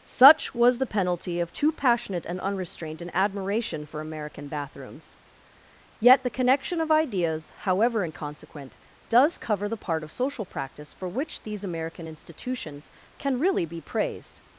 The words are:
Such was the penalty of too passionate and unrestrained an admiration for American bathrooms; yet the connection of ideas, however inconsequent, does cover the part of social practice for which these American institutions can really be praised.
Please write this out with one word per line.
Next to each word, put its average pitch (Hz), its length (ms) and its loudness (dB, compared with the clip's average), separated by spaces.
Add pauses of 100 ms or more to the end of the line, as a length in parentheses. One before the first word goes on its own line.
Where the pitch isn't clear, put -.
Such - 520 6
was 240 240 4
the 247 80 0
penalty 180 520 0
of 170 140 -4
too 302 180 2
passionate 233 540 0
and 180 160 -4
unrestrained 170 600 -4
an 170 120 -8
admiration 196 720 -2
for 151 160 -8
American 151 460 -8
bathrooms; 139 720 -8 (800)
yet 247 260 6
the 247 80 0
connection 262 480 0
of 311 100 0
ideas, 190 640 0 (120)
however 208 400 2
inconsequent, 151 720 -8 (320)
does 262 300 6
cover 202 320 -2
the - 80 -4
part 160 260 -2
of 156 80 -10
social 247 320 -2
practice 147 480 -8
for 185 160 -6
which 240 360 -4
these 208 200 -4
American 165 440 -4
institutions 160 840 -8 (280)
can 262 200 0
really 247 260 2
be 165 160 -6
praised. 143 600 -4 (180)